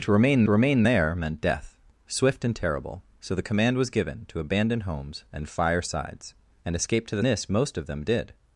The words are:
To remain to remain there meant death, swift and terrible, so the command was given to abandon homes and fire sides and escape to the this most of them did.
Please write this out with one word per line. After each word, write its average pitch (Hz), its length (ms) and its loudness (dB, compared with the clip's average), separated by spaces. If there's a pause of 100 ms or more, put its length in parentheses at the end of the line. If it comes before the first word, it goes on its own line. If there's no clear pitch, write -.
To - 100 -2
remain 117 340 6
to 104 100 6
remain 120 340 4
there 90 320 4
meant 80 260 -4
death, - 340 -2 (320)
swift - 380 0
and 117 100 0
terrible, 73 480 -4 (160)
so - 160 -6
the 87 60 -2
command 110 340 0
was 127 140 0
given 101 400 -2
to - 100 -8
abandon 104 420 0
homes 76 520 -8
and 73 160 -8
fire 85 320 0
sides - 520 -8 (300)
and 85 140 -2
escape 113 300 -2
to 113 100 -4
the 98 80 2
this 120 240 0
most 110 300 0
of 73 80 -8
them 73 180 -8
did. 107 300 -2 (220)